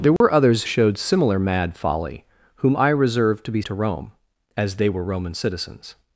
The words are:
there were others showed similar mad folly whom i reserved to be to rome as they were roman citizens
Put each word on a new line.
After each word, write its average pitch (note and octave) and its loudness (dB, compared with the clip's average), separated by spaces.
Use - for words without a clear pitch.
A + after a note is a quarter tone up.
there D3 6
were G3+ 2
others B2+ 4
showed G#2 0
similar B2+ 0
mad F#2 -2
folly D#2+ -6
whom C3+ 0
i C#3 2
reserved A#2+ 2
to A#2+ -8
be G#2+ -2
to G#2 -8
rome G2+ -4
as G2+ -2
they G#2 2
were F#2 -4
roman F#2 -4
citizens - -8